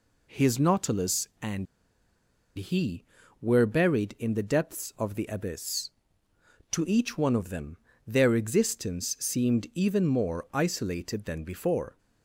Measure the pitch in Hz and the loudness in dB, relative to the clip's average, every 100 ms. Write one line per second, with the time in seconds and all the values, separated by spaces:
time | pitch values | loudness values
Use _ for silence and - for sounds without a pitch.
0 | _ _ _ - 135 117 156 190 - 101 | _ _ _ 2 2 4 2 2 0 0
1 | 92 - - _ 110 98 95 _ _ _ | 0 -2 -4 _ -6 -6 -8 _ _ _
2 | _ _ _ _ _ - 98 180 139 85 | _ _ _ _ _ -12 -4 -2 -2 -6
3 | _ _ _ _ 107 120 117 143 180 131 | _ _ _ _ 4 4 6 4 2 2
4 | 104 - 113 110 101 143 160 - - - | -2 -4 -2 -2 0 0 0 -10 -12 -6
5 | 110 104 104 107 95 78 - - - _ | -6 -4 -6 -6 -6 -8 -8 -8 -8 _
6 | _ _ _ _ _ _ _ - 160 220 | _ _ _ _ _ _ _ -4 2 0
7 | 240 - 147 117 90 87 73 82 _ _ | 0 0 2 2 0 -8 -8 -14 _ _
8 | - 123 131 117 110 160 220 - 104 87 | -2 4 6 4 4 2 2 -2 -6 -4
9 | - - - 127 123 117 - 170 196 196 | -6 -6 -4 0 2 2 0 -2 0 2
10 | 170 131 95 82 - 135 175 - 98 87 | 2 2 0 -4 -4 -2 -2 -2 -4 -4
11 | - 110 101 80 80 90 175 147 71 _ | -4 -8 -6 -8 -8 -4 -2 -2 -4 _
12 | _ _ | _ _